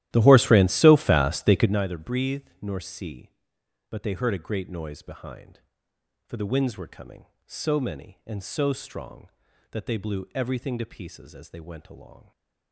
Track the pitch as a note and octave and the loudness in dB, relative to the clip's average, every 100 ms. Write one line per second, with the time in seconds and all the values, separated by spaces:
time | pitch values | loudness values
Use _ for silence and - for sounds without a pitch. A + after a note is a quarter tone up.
0 | _ A#2+ A#2 C3 - A2 F#2 - D#3 D#3 | _ 4 8 8 8 6 6 6 8 8
1 | - D#2 C#2 - - G2 G#2 G#2 F#2+ E2+ | 6 2 2 0 2 4 2 0 -4 -6
2 | D#2+ B2 C3 C#3 _ _ G2+ F#2+ - - | -6 -4 -4 -6 _ _ -8 -8 -10 -12
3 | F2 B1+ - _ _ _ _ _ _ A2 | -12 -12 -20 _ _ _ _ _ _ -8
4 | A2 F#2 B2 F#2+ - G2+ F#2 E2+ D#2 D2+ | -6 -2 -2 -4 -4 -6 -6 -8 -8 -10
5 | - D#2 D#2 G#1+ G1+ - _ _ _ _ | -16 -14 -14 -16 -20 -20 _ _ _ _
6 | _ _ _ A2 G2+ C3+ C3 G2+ E2 - | _ _ _ -8 -4 -2 -2 -6 -14 -14
7 | B1 G#1 - _ _ - - D3+ A#2+ D2 | -18 -18 -20 _ _ -8 -4 -2 -2 -8
8 | G2+ - - G#2 - - C#3+ C3+ - - | -14 -20 -10 -10 -8 -4 -2 -4 -8 -12
9 | B1 A#1 - _ _ _ _ A2+ - A2 | -12 -18 -20 _ _ _ _ -10 -6 -6
10 | G#2 G2 F#2+ C3 B2 B2+ C3+ A#2+ A2+ - | -4 -6 -6 -6 -4 -4 -4 -6 -8 -10
11 | - - C#2 D2 - E2+ D#2+ E2 - C#2 | -14 -14 -18 -18 -16 -14 -12 -14 -16 -20
12 | - - G2 _ _ _ _ | -20 -20 -20 _ _ _ _